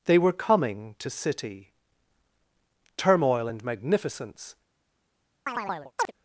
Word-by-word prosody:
They 170 -1 +8
were 180 +1 +5
coming 110 - +1
to - - -6
city. 115 - -6 1.3
Turmoil 135 -11 +4
and 115 -1 -8
magnificence! 150 - -3
130 Hz, 75 wpm, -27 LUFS, 115-180 Hz, 1.3 s, They